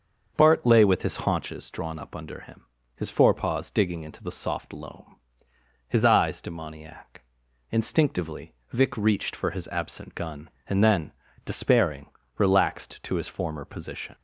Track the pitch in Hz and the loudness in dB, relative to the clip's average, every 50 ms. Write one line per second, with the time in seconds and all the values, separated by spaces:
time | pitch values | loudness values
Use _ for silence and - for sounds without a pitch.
0 | _ _ _ _ _ _ _ - 156 156 160 - - 120 117 113 107 98 92 - | _ _ _ _ _ _ _ 4 6 6 6 4 4 6 8 8 8 6 4 2
1 | - 98 - - - - 90 82 - - 78 76 - - - - 85 80 80 78 | 0 -4 -4 0 0 0 0 0 -2 -6 -10 -10 -10 -10 -8 -6 -6 -6 -6 -8
2 | 71 - - 80 80 78 76 76 - - - - _ _ _ _ _ _ _ _ | -10 -10 -10 -12 -10 -10 -12 -12 -12 -16 -20 -20 _ _ _ _ _ _ _ _
3 | 107 - - - 135 113 98 - - 90 80 78 - - _ 113 101 87 87 82 | -6 -4 2 4 4 4 4 2 -2 -2 -2 -4 -6 -2 _ 0 0 0 -2 -6
4 | 80 73 - - 107 87 - - - 87 80 78 - _ - 73 76 - - - | -8 -10 -12 -10 -8 -6 -6 -4 -2 -4 -4 -4 -6 _ -12 -10 -10 -12 -12 -16
5 | - - - _ _ _ _ _ _ _ _ _ _ _ _ _ _ _ - 113 | -20 -20 -20 _ _ _ _ _ _ _ _ _ _ _ _ _ _ _ 0 2
6 | 110 117 113 101 85 82 78 - - - 85 85 80 78 78 78 78 78 - - | 4 6 6 4 4 0 -4 -8 -10 -10 -8 -8 -8 -10 -10 -12 -14 -16 -16 -18
7 | - _ _ - _ _ _ _ _ _ _ _ _ _ - 113 110 - - - | -20 _ _ -20 _ _ _ _ _ _ _ _ _ _ 0 0 0 2 2 2
8 | 156 139 - 92 82 80 76 73 69 - _ _ _ _ - 117 131 127 - 113 | 2 2 0 -4 -4 -4 -8 -10 -10 -14 _ _ _ _ 0 0 0 0 0 0
9 | 101 110 107 - - - - - - 87 80 95 87 - 87 87 85 - - - | 2 2 2 2 -2 -8 -6 -4 -4 -4 -4 -4 -8 -4 -4 -6 -4 -4 -8 -10
10 | 85 - _ - 87 80 76 73 80 - _ _ _ - 101 98 107 110 101 90 | -10 -12 _ -6 -6 -6 -6 -10 -14 -16 _ _ _ -2 2 4 4 4 4 2
11 | 76 73 _ _ _ _ _ - _ - 98 - - - 127 120 98 80 71 69 | -2 -8 _ _ _ _ _ -14 _ -4 -4 -2 2 4 4 4 4 2 -2 -8
12 | 71 _ _ _ _ _ _ - 107 95 95 98 90 78 - - - - - - | -14 _ _ _ _ _ _ 0 2 4 6 4 4 2 -2 -8 -12 -12 -12 -14
13 | - - 95 85 78 - - - 90 80 78 76 69 _ - 85 82 - 71 - | -6 -4 -4 -4 -4 -4 -6 -6 -6 -4 -4 -8 -10 _ -10 -10 -8 -8 -10 -10
14 | - - - _ | -12 -14 -14 _